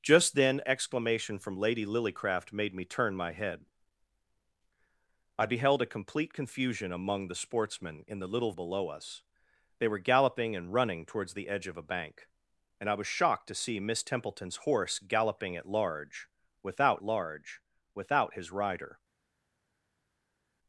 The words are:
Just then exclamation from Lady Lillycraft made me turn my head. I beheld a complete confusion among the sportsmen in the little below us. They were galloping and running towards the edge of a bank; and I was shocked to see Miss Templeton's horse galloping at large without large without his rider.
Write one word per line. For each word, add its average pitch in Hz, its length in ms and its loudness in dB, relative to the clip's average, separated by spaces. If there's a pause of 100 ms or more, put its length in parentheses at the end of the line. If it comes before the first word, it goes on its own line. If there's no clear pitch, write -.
Just 165 320 8
then 135 320 6
exclamation 117 720 0
from 95 180 -6
Lady 110 280 2
Lillycraft 101 640 0
made 104 240 -2
me 92 80 -6
turn 107 320 -2
my 87 160 -4
head. 85 340 -6 (1700)
I 110 60 4
beheld 123 360 4
a 117 120 0
complete 151 400 -4
confusion 123 580 -4
among 95 380 -2
the 87 60 -8
sportsmen 101 720 -4
in 101 140 -10
the 92 80 -6
little 113 240 0
below 90 360 -4
us. - 360 -12 (560)
They 117 100 2
were 104 100 0
galloping 123 560 4
and 87 180 -6
running 104 320 2
towards 95 280 -4
the 101 160 -8
edge 98 180 -2
of 87 80 -10
a 82 80 -10
bank; 85 460 -6 (500)
and 101 100 -2
I 107 40 2
was 104 140 -2
shocked - 400 0
to - 80 -10
see 107 260 -4
Miss 110 220 -2
Templeton's 104 540 -6
horse 113 420 0
galloping 101 580 0
at - 100 -10
large 90 640 -2 (340)
without 107 400 2
large 92 600 -4 (340)
without 107 380 0
his 87 180 -10
rider. 92 480 -4 (1700)